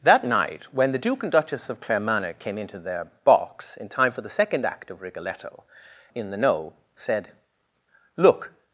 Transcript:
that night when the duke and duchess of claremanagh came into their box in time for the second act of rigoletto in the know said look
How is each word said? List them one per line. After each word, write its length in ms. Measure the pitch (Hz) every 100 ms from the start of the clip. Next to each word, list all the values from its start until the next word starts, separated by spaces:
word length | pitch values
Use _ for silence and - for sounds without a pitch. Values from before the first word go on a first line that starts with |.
that 200 | 151 247
night 400 | 123 110 76 78 -
when 220 | 131 135
the 60 | 131
duke 260 | 226 262
and 80 | 196
duchess 360 | 160 151 131 -
of 120 | 117
claremanagh 580 | - 104 110 110 92 -
came 180 | - 104
into 220 | 101 98
their 300 | 85 87 80 _
box 500 | - 98 92 - -
in 140 | - 107
time 240 | - 127
for 80 | 120
the 80 | 104
second 360 | - 208 147
act 260 | 110 85 -
of 100 | 90
rigoletto 640 | 92 82 90 92 - - _ - - - _
in 160 | 120 104
the 60 | 98
know 360 | 131 78 78 _ _
said 360 | _ - 107 90 _ _ _ _ _ _ _ _
look 380 | - 180 - - _ _